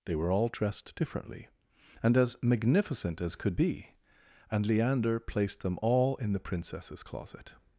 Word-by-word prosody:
They 85 - -2
were 85 +3 0
all 110 +5 +3
dressed 105 -3 -3
differently, - - -6 0.5
and 115 +2 +5
as 125 -1 +3
magnificent 120 - +2
as 85 - -2
could - - -2
be, - - 0 0.6
and 105 -1 0
Leander 115 +1 +2
placed 105 -3 -2
them 90 -2 -2
all 125 +4 +4
in 110 -5 -3
the 100 - 0
princess's 90 -2 -7
closet. - - -12
115 Hz, 155 wpm, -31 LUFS, 100-120 Hz, 0.6 s, and